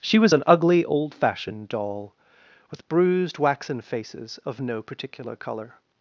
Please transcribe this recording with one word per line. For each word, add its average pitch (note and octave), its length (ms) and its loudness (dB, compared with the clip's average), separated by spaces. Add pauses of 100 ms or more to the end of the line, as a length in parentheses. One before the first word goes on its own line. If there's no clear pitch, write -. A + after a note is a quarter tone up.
She - 140 2
was A3 160 6
an C#3+ 160 4
ugly, E3+ 380 6
old D3 280 -2
fashioned G#2+ 540 -4
doll, G#2 460 -8 (560)
with - 180 -18
bruised F3+ 520 0
waxen C#3 420 0
faces - 640 -10
of B2+ 160 -8
no A#2 220 -6
particular - 520 -14
color. A2+ 380 -12 (280)